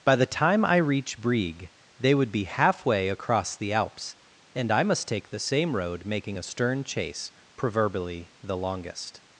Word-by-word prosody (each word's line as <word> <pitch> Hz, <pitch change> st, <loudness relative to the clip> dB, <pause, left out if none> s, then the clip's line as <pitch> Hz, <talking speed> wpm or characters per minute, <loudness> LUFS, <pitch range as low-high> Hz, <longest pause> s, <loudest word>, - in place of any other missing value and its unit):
By 135 Hz, -, +7 dB
the 130 Hz, 0 st, +4 dB
time 190 Hz, +11 st, +3 dB
I 175 Hz, -, +6 dB
reach 140 Hz, -7 st, +1 dB
Brieg 100 Hz, -7 st, -2 dB, 0.3 s
they 130 Hz, +3 st, +5 dB
would 135 Hz, -5 st, +2 dB
be 105 Hz, -2 st, -1 dB
halfway 95 Hz, +3 st, +2 dB
across 100 Hz, -, -1 dB
the 105 Hz, -1 st, -4 dB
Alps, 110 Hz, -3 st, -2 dB, 0.4 s
and -, -, -2 dB
I -, -, +5 dB
must -, -, +1 dB
take -, -, -4 dB
the 105 Hz, -, -7 dB
same 145 Hz, +7 st, +1 dB
road, 85 Hz, -1 st, -4 dB
making 105 Hz, -2 st, -5 dB
a 90 Hz, -, -7 dB
stern 125 Hz, +7 st, -1 dB
chase, -, -, -5 dB, 0.2 s
proverbially 90 Hz, -6 st, -2 dB
the 95 Hz, -1 st, -4 dB
longest. 95 Hz, -1 st, -7 dB
105 Hz, 170 wpm, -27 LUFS, 95-135 Hz, 0.4 s, By